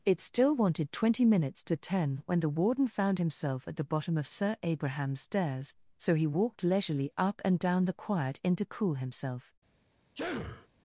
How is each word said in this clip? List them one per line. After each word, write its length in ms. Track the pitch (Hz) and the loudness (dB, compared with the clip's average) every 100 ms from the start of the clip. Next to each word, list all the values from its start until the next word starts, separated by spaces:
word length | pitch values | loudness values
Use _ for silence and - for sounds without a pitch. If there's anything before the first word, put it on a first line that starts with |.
It 160 | - 180 | 2 2
still 360 | - 240 269 | 2 4 4
wanted 360 | 285 202 160 147 | 4 2 2 -2
twenty 340 | - 220 226 | 0 2 4
minutes 380 | 233 202 139 - | 6 6 2 -2
to 120 | - 160 | -2 -4
ten 460 | - 190 147 135 | -2 0 0 -2
when 160 | - 175 | 0 0
the 80 | 160 | 2
warden 400 | 151 196 262 262 | 2 0 2 0
found 320 | - 196 185 | 2 0 0
himself 500 | 170 - 147 131 - | 0 0 -2 -4 -6
at 100 | 160 | -8
the 60 | |
bottom 320 | 147 156 147 160 | -2 -2 0 -2
of 120 | 143 | -2
Sir 280 | - 202 220 | -2 -2 -2
Abraham's 600 | 170 156 143 139 139 135 | -4 -2 -4 -4 -4 -4
stairs, 520 | - 202 165 131 139 - _ _ | -4 -2 -2 -4 -8 -10 _ _
so 160 | - | 0
he 140 | 156 156 | 2 2
walked 340 | 151 233 - | 0 -2 -2
leisurely 480 | 175 190 196 143 139 - | 0 0 0 -2 -2 -2
up 240 | 190 - | -2 0
and 140 | 190 180 | 0 0
down 280 | 180 180 185 | 2 0 0
the 80 | |
quiet 460 | - - 190 131 - | -2 -4 -2 -2 -2
inn 120 | 180 180 | -2 -2
to 80 | 208 | -4
cool 280 | - 202 | -2 -2
himself. 640 | 139 131 - 135 127 - _ _ _ _ _ _ - 339 254 - - _ _ _ | -2 -4 -4 -6 -6 -12 _ _ _ _ _ _ -8 -6 -6 -8 -12 _ _ _